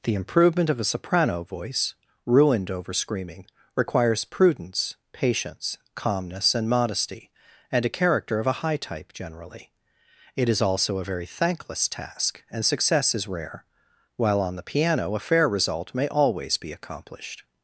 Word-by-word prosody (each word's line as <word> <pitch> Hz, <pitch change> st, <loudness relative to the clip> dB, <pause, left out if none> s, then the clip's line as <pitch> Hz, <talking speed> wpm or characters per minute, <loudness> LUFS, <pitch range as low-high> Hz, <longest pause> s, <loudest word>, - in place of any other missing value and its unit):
The 115 Hz, -, 0 dB
improvement 170 Hz, -, +4 dB
of 125 Hz, -, -3 dB
a -, -, -2 dB
soprano 85 Hz, -4 st, +1 dB
voice, -, -, -3 dB, 0.3 s
ruined 120 Hz, -6 st, +5 dB
over 90 Hz, 0 st, -7 dB
screaming, 90 Hz, -2 st, -4 dB, 0.3 s
requires 115 Hz, -2 st, +2 dB
prudence, 150 Hz, -, +1 dB, 0.2 s
patience, -, -, -2 dB, 0.2 s
calmness, 95 Hz, +2 st, 0 dB
and 115 Hz, -2 st, -1 dB
modesty, 120 Hz, -3 st, -1 dB, 0.4 s
and 125 Hz, -1 st, +1 dB
a -, -, +2 dB
character 170 Hz, -11 st, +1 dB
of 110 Hz, -, -3 dB
a 130 Hz, -1 st, 0 dB
high 160 Hz, -2 st, 0 dB
type 75 Hz, -, -10 dB
generally. 85 Hz, +1 st, -13 dB, 0.7 s
It 125 Hz, -3 st, +1 dB
is 115 Hz, -, +3 dB
also 95 Hz, +1 st, +1 dB
a 95 Hz, -, -5 dB
very 90 Hz, -3 st, -5 dB
thankless 170 Hz, -, -1 dB
task, -, -, -4 dB
and -, -, -4 dB
success -, -, +4 dB
is 100 Hz, -, -3 dB
rare; 85 Hz, -6 st, -8 dB, 0.5 s
while 105 Hz, -4 st, +2 dB
on 90 Hz, -1 st, -3 dB
the 90 Hz, -, -11 dB
piano 155 Hz, -, 0 dB
a 105 Hz, -, -2 dB
fair 165 Hz, +5 st, +3 dB
result 90 Hz, -2 st, -1 dB
may 135 Hz, +3 st, 0 dB
always 145 Hz, -1 st, +1 dB
be -, -, -9 dB
accomplished. -, -, -12 dB
110 Hz, 155 wpm, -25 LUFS, 95-140 Hz, 0.7 s, ruined